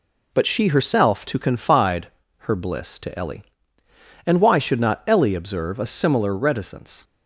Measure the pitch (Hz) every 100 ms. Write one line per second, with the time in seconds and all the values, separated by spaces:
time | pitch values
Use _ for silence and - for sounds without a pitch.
0 | _ _ _ - - - 208 143 - 233
1 | 131 101 - 131 135 120 - 143 98 87
2 | - _ _ _ - 98 92 73 - -
3 | - - 85 55 - _ _ _ _ _
4 | - - - 175 214 180 - 123 117 104
5 | - 220 120 90 90 95 82 107 113 -
6 | 175 131 101 98 143 123 90 - - -
7 | - _